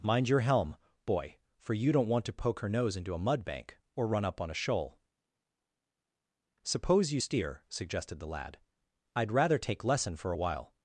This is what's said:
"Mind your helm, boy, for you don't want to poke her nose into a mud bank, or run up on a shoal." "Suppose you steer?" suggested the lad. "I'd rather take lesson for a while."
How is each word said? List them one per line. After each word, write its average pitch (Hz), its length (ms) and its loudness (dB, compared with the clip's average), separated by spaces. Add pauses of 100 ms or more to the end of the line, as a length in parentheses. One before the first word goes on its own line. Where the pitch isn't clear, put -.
"Mind 117 240 2
your 135 120 6
helm, 113 380 2 (280)
boy, 78 320 0 (200)
for - 160 -4
you 113 180 2
don't 135 160 4
want 117 180 2
to - 80 -4
poke - 280 -2
her 104 80 -2
nose 107 280 0
into 90 160 -6
a 82 60 -2
mud 110 260 0
bank, 67 320 -10 (180)
or 120 120 0
run 107 180 2
up 92 160 -4
on 82 80 -2
a 82 60 -6
shoal." 87 420 -2 (1700)
"Suppose 170 500 2
you 135 80 0
steer?" 82 500 -2
suggested 90 500 -6
the 73 80 -10
lad. 76 320 -8 (560)
"I'd 110 180 0
rather 147 260 4
take - 240 -4
lesson 113 320 0
for 90 180 -4
a 87 60 0
while." 82 380 -4 (100)